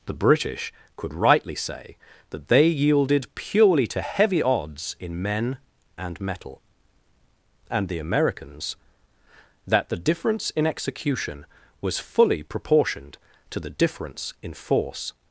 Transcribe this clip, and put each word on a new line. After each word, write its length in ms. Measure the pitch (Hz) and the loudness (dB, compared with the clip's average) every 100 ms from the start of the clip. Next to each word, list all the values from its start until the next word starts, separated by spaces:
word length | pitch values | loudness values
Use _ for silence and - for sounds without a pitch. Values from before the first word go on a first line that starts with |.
The 80 | - | -8
British 600 | 71 101 151 65 65 - _ _ | 0 4 4 2 -6 -10 _ _
could 180 | - 76 | -10 -8
rightly 420 | 80 113 151 92 | 0 4 4 2
say 420 | 76 - 65 - - - - _ | -8 -8 -10 -14 -20 -20 -20 _
that 180 | 82 73 | -10 4
they 200 | 127 165 | 6 6
yielded 680 | 151 147 147 135 143 135 | 4 4 4 4 0 0
purely 520 | - - 202 208 160 117 | -14 -2 4 6 6 2
to 140 | 98 | -2
heavy 400 | - - 208 180 | -4 0 2 2
odds 540 | 131 120 76 73 - - | 2 0 -2 -10 -12 -8
in 220 | 87 85 | -6 -4
men 360 | 98 107 120 131 _ _ _ - | -2 0 -2 -4 _ _ _ -10
and 220 | 92 85 | -8 -4
metal; 400 | 95 90 - 67 _ _ _ _ _ _ _ _ _ _ _ | -6 -6 -10 -16 _ _ _ _ _ _ _ _ _ _ _
and 180 | 117 92 | -4 -2
the 120 | 85 | -4
Americans, 760 | 80 117 151 - 71 73 - - _ _ _ _ _ - _ _ - | -2 0 0 -2 -14 -10 -12 -12 _ _ _ _ _ -20 _ _ 0
that 220 | 104 - | 0 0
the 80 | 92 | -2
difference 540 | 90 170 233 220 - | 0 0 0 -2 -2
in 160 | - 156 | 0 0
execution 800 | - - - 143 127 - 71 - _ _ _ | -2 -8 -4 -4 -2 -4 -10 -16 _ _ _
was 180 | 95 - | -4 -4
fully 440 | - - 220 85 | -2 4 4 4
proportioned 760 | 71 104 - 156 135 - 69 - _ _ _ | -2 -8 4 4 4 -4 -12 -20 _ _ _
to 80 | - | -8
the 120 | 76 | -8
difference 600 | 71 165 - 78 - - - | 0 0 0 -10 -8 -12 -10
in 100 | - | -12
force. 600 | 76 - 131 71 - - _ _ | -12 0 0 0 -8 -12 _ _